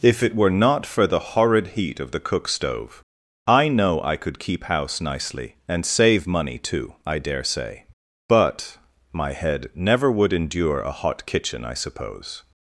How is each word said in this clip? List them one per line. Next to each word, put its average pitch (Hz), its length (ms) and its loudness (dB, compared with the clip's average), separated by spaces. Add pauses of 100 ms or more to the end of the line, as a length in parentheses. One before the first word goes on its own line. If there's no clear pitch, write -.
If 120 220 6
it 110 120 0
were 104 140 4
not 120 360 2
for 107 200 2
the 87 140 2
horrid 113 480 2
heat 87 320 -6
of 67 120 -8
the 80 80 -4
cook - 280 -4
stove, 58 560 -6 (420)
I 135 220 6
know 101 360 2
I 78 120 0
could - 240 -8
keep - 240 -4
house 76 360 -2
nicely, 67 560 -8 (120)
and 85 180 -2
save 113 400 4
money, 78 320 -2
too, - 380 -6 (100)
I 78 140 -4
dare 69 240 -4
say; - 400 -6 (440)
but, - 500 2 (340)
my 71 220 -4
head 71 420 -4
never 123 360 2
would 104 220 4
endure 80 480 0
a 69 100 -4
hot - 340 -4
kitchen, - 380 -4
I 60 120 -8
suppose." - 680 -10 (220)